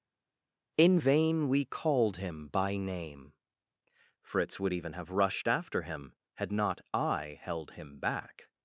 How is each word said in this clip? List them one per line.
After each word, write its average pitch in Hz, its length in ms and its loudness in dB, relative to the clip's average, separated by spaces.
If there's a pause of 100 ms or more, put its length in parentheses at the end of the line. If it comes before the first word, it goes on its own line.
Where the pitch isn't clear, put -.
(760)
In 180 220 8
vain 156 540 4
we 139 160 2
called 123 500 2
him 82 320 -6
by 98 300 0
name. 82 560 -6 (880)
Fritz 90 360 -2
would 95 140 0
even 82 220 -4
have 85 180 -10
rushed 98 380 0
after 127 320 -2
him, 76 340 -8 (200)
had 101 180 -4
not 104 260 -2 (140)
I 87 480 -2
held 82 320 -6
him 71 260 -14
back. - 520 -8 (140)